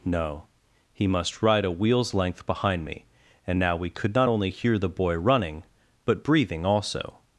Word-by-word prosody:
No, 80 -4 -3 0.5
he 100 - -1
must 90 -2 -1
ride 110 -2 +4
a 95 - 0
wheel's 110 +6 +1
length 90 -3 -2
behind 90 -6 -1
me, - - -11 0.4
and 90 0 -1
now 90 -2 +2
we 85 0 -5
could 105 +4 -4
not 130 -1 +5
only 105 -5 +1
hear 115 +2 0
the 95 -1 -1
boy 85 0 -1
running, 85 - +1 0.4
but - - 0
breathing 135 - +2
also. 105 +1 -1
95 Hz, 180 wpm, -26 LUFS, 85-110 Hz, 0.5 s, not